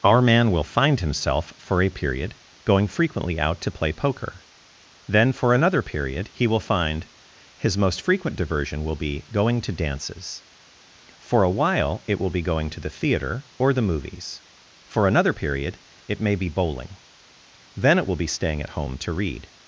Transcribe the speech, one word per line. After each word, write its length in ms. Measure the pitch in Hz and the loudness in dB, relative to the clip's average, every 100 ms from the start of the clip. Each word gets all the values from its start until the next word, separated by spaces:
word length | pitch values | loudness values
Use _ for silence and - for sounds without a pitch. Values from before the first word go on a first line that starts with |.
Our 180 | 101 120 | 6 6
man 280 | 123 117 117 | 6 6 6
will 140 | 87 | 2
find 360 | 73 - 143 135 | 0 2 2 2
himself 540 | 82 67 - 69 - - | 0 -2 0 0 -2 -16
for 220 | - 90 | -2 2
a 80 | 92 | 2
period 440 | 92 73 65 90 - - - | 0 -4 -2 -6 -10 -20 -6
going 220 | - 98 104 | 2 4 4
frequently 520 | - 165 - - 80 | 0 -2 -2 -4 -2
out 220 | 76 85 | -2 -2
to 100 | - | -6
play 220 | - 78 | -2 -2
poker; 520 | 73 143 - - - - - - - - - - | 0 -2 -2 -10 -12 -20 -20 -20 -20 -20 -18 0
then 240 | 104 123 | 4 4
for 220 | 127 123 | 2 2
another 300 | 123 165 160 | 4 4 0
period 480 | - 76 69 67 101 | -2 -4 -4 -4 -8
he 140 | - 117 | -2 0
will 120 | 110 | 0
find 460 | - 101 80 78 - - - - - | 0 0 0 -2 -8 -20 -20 -20 -20
his 220 | - 117 95 | -4 -2 2
most 240 | 95 - | 0 0
frequent 340 | - 190 - | -2 0 -2
diversion 480 | 110 78 78 69 73 | -4 -2 -2 -2 -4
will 120 | 76 | -4
be 300 | 78 76 71 - | -4 -4 -6 -4
going 300 | 104 110 120 | 0 2 0
to 100 | - | -4
dances; 680 | 85 78 69 - - - - - - - - - - - - | -4 -4 -4 -8 -12 -14 -16 -18 -20 -20 -20 -20 -20 -20 -20
for 240 | - 120 | 0 2
a 80 | 92 | 4
while 500 | 98 165 170 73 95 - | 2 0 2 0 -2 -4
it 120 | 101 | -2
will 120 | 95 | 0
be 100 | 87 | -2
going 300 | 85 80 78 | 0 -2 -2
to 80 | 85 | -6
the 100 | 82 | -10
theatre 560 | - 156 92 67 113 - - | -4 -2 0 -2 -6 -10 -2
or 160 | 131 | 0
the 160 | 127 107 | 2 0
"movies"; 520 | 78 69 - - - - - - - | -2 -4 -14 -16 -16 -20 -20 -20 -20
for 200 | - 113 | -6 2
another 280 | 98 120 185 | 4 4 2
period 460 | - 76 69 73 92 - - - | -2 -4 -2 -4 -8 -20 -20 -8
it 140 | 101 | -2
may 160 | 107 101 | 0 0
be 100 | 90 | 0
bowling; 480 | 78 87 65 76 95 - - - - - - - | 0 -2 -2 -10 -16 -20 -20 -20 -20 -20 -20 -16
then 240 | - 123 180 | 0 2 2
it 80 | - | 0
will 80 | |
be 220 | 82 82 - | -2 -4 -2
staying 240 | 85 76 | -2 -2
at 160 | 73 - | -4 -6
home 200 | 69 65 | -6 -6
to 120 | - | -6
read. 380 | 82 101 58 - - | -4 -4 -6 -14 -20